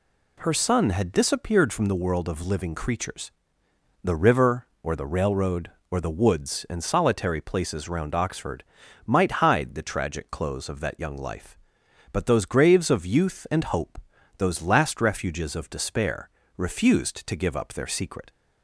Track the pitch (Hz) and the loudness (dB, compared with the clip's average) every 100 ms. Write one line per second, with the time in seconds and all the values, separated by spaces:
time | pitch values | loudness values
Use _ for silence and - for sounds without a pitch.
0 | _ _ _ _ 165 156 - 247 143 90 | _ _ _ _ -2 0 2 4 4 2
1 | 92 196 240 277 - 214 139 - 101 92 | 0 2 2 0 2 4 4 2 0 2
2 | 92 90 85 78 87 98 87 78 - 117 | 0 0 -2 -4 -2 -2 -2 -4 -4 -4
3 | - - - _ _ _ _ _ _ _ | -6 -10 -16 _ _ _ _ _ _ _
4 | 90 80 101 123 127 123 _ _ 82 78 | -2 4 6 6 4 2 _ _ -6 -4
5 | 69 90 101 98 95 87 85 _ _ 90 | -2 0 0 2 0 -2 -6 _ _ -4
6 | 82 80 113 80 69 - - 87 - 170 | -4 2 4 4 -2 -10 -8 -8 -2 2
7 | 156 104 92 78 - 98 85 78 76 85 | 2 0 -2 -4 -4 -4 -4 -6 -6 -6
8 | 76 85 92 - 76 64 - _ - - | -2 -2 -2 -4 -10 -12 -16 _ -20 -16
9 | - 139 85 - 165 98 64 69 - - | -2 2 2 2 2 2 -2 -8 -6 -6
10 | 69 71 - - 76 67 - 71 76 - | -4 -8 -12 -6 -4 -4 -10 -8 -8 -6
11 | 78 69 64 52 - - _ _ _ _ | -8 -8 -8 -10 -16 -20 _ _ _ _
12 | - 101 95 117 95 127 165 180 160 120 | -6 -4 2 2 4 4 8 6 6 0
13 | 90 131 190 - - 160 151 90 - - | 2 2 2 -4 -2 -2 0 -2 -4 -10
14 | - _ _ _ 92 80 82 117 156 - | -20 _ _ _ -2 -2 2 2 2 0
15 | 113 95 92 80 78 85 - 78 - - | -2 0 -6 -4 -6 -6 -8 -8 -6 -2
16 | 98 50 - _ _ - 90 - 240 202 | -2 -4 -12 _ _ -6 -6 2 4 4
17 | 65 - - 87 87 69 - - 64 - | 0 -8 -8 -2 -2 -2 -8 -8 -6 -6
18 | 95 - - _ _ _ | -6 -8 -18 _ _ _